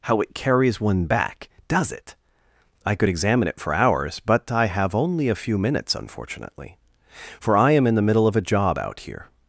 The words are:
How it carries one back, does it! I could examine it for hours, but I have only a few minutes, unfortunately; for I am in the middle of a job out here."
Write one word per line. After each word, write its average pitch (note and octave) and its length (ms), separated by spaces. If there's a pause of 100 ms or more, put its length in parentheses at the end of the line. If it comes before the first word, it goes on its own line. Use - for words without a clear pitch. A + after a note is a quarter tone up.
How A2 200
it - 140
carries B2+ 440
one F#2+ 260
back, - 440 (180)
does E3+ 240
it! - 240 (720)
I G#2 100
could G2+ 140
examine G2 400
it - 120
for D2+ 140
hours, D#2+ 460
but A#2 320
I A#2 140
have G2 300
only D#3 320
a G#2+ 80
few G#2+ 220
minutes, A2+ 380
unfortunately; - 840 (640)
for G#2 180
I B2+ 140
am C#3 140
in A2+ 100
the G#2 60
middle A2 260
of G#2 80
a A2 60
job F#2+ 360
out G1+ 220
here." - 300 (180)